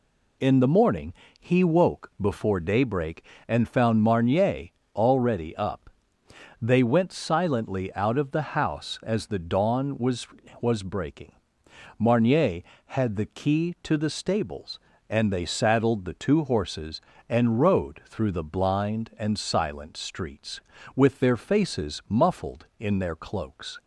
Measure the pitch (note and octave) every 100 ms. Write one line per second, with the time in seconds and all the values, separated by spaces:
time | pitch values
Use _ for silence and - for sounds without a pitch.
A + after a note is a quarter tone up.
0 | _ _ _ _ C3 C3 B2+ F3 A3+ F#2
1 | D2 - - _ - F3 F#3 E3 D3 D2
2 | - - F#2+ - G#2+ F#2+ E2 G#2+ C3+ F#2+
3 | D#2+ D#2+ - - - A#2 A2 C3 A#2+ A2
4 | A2 A#2 A#2 D3+ F#3+ D2 C#2+ _ _ -
5 | A#2 C3+ A#2+ G2+ E2+ - G#2 - - _
6 | _ _ _ - - - A#2 B2+ A#2+ D#3
7 | F#3+ - - D#3+ F3+ B2 A2+ F#2+ F#2+ -
8 | G#2 B2 C#3 D#3 C#3 D#3 A#2 C#2+ - -
9 | - A2 - G2+ E2+ F#2+ G#2+ B2+ C#3 C3+
10 | B2+ B2 - - - - A#2 A#2 G2 G2+
11 | D#2 - - _ _ _ _ - - -
12 | A2 A#2 A2+ D3+ C3 F2 - - _ -
13 | B2+ G2+ G#2 - D3 D3+ F3 F3 - D#3
14 | D#3 - - G#3 A2+ C#2+ - - _ _
15 | _ G#2+ G#2+ F#2+ F2 - A2 A2+ A2+ A2+
16 | F2+ D#2 - D3+ C#3+ A#2 F2+ - D#2+ D#2+
17 | _ - _ A#2 A#2+ A2+ E3 E3 C#2+ -
18 | _ - A2 F2 D#2 F#2 F#2+ G2 G#2 A2
19 | A2+ - G#2+ G2+ - G2 D#2 D2 D2+ -
20 | - - E2 C#2 - - _ - - -
21 | C3+ - B2+ A#2+ - G#3 F#3+ - D2 -
22 | _ G#2 F3 - C#2+ C#2+ - _ G#2+ G2+
23 | F2+ D#2+ - G2+ C2+ - - -